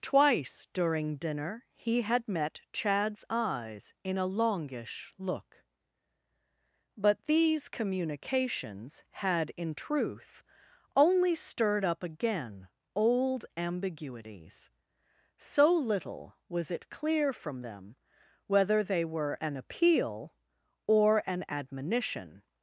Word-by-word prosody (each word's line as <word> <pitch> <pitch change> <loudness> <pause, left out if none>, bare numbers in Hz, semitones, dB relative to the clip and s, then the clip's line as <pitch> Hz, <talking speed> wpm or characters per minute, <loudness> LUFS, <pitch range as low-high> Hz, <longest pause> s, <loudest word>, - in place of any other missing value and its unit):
Twice 275 - +4
during 160 -4 0
dinner 160 - -5
he 235 +1 0
had 235 +2 0
met 160 -7 -2
Chad's 210 +1 0
eyes 120 - -3
in 190 0 -2
a 185 - +1
longish 180 - -2
look; 190 -1 -6 1.3
but 205 0 +4
these 315 -1 +3
communications 180 - -3
had 175 -5 0
in 165 -3 -5
truth 295 - -3 0.5
only 360 +4 +6
stirred 210 -9 0
up 170 -2 0
again 155 - -4 0.3
old 245 +4 +2
ambiguities, 150 - -7 0.7
so 295 +3 +5
little 235 - -1
was 175 -1 -3
it 170 - -5
clear 305 -2 +1
from 150 - -8
them 110 -1 -12 0.5
whether 200 +2 +4
they 185 -4 +1
were 160 -3 -2
an 150 -3 -3
appeal 340 - +2 0.5
or 215 0 +6
an 180 -1 -2
admonition. 145 - -3
190 Hz, 105 wpm, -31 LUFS, 150-230 Hz, 1.3 s, only